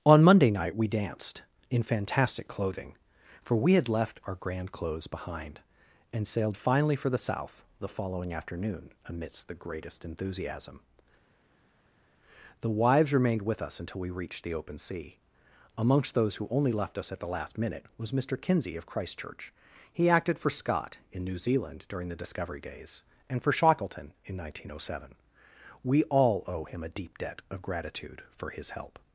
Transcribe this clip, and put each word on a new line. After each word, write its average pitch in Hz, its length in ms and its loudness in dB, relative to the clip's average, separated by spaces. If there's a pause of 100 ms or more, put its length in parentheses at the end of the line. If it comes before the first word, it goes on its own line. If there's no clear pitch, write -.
On 151 200 12
Monday 170 260 10
night 87 260 0
we 113 120 2
danced, - 560 -4 (260)
in 123 140 2
fantastic - 640 2
clothing 95 480 -4 (480)
for - 120 2
we 131 180 6
had 170 140 4
left 110 380 0
our 95 100 -4
grand 90 360 -6
clothes 80 360 -4
behind, 78 540 -10 (520)
and 104 140 0
sailed 107 300 2
finally 147 380 2
for 135 140 -4
the 123 80 2
South - 460 -2 (160)
the 98 80 -6
following 92 460 -4
afternoon 87 580 -6 (160)
amidst 85 400 -6
the 87 80 -10
greatest 82 500 -10
enthusiasm. 82 760 -6 (1800)
The 117 100 -2
wives 127 420 4
remained 123 300 2
with 107 180 -2
us - 200 -6
until 87 200 -8
we 92 100 -4
reached 87 340 -8
the 85 100 -4
open 76 240 -8
sea. - 400 -6 (580)
Amongst 127 380 2
those 110 220 2
who 107 160 -6
only 135 180 2
left 104 260 -2
us - 160 -4
at 95 60 -8
the 87 100 -8
last 85 300 -6
minute 107 280 -4 (120)
was 117 160 -4
Mister 135 220 -2
Kinsey 131 400 0
of 82 100 -10
Christchurch. - 680 -8 (380)
He 170 180 2
acted 170 300 2
for 151 100 2
Scott - 480 -2 (140)
in 92 100 -8
New 90 160 -4
Zealand 87 500 -2
during 90 200 -6
the 85 140 -8
Discovery 85 380 -4
days, - 440 -8 (260)
and 127 140 -4
for 143 80 4
Shackleton 104 600 2 (120)
in 95 120 -8
nineteen 76 360 -10
oh 73 60 -10
seven. 73 360 -6 (680)
We 139 200 4
all 123 440 4
owe 85 160 -6
him 85 180 -10
a 80 140 -8
deep - 220 -8
debt - 300 -8
of 92 140 -8
gratitude - 680 -8
for - 180 -8
his - 200 -6
help. - 280 -12 (180)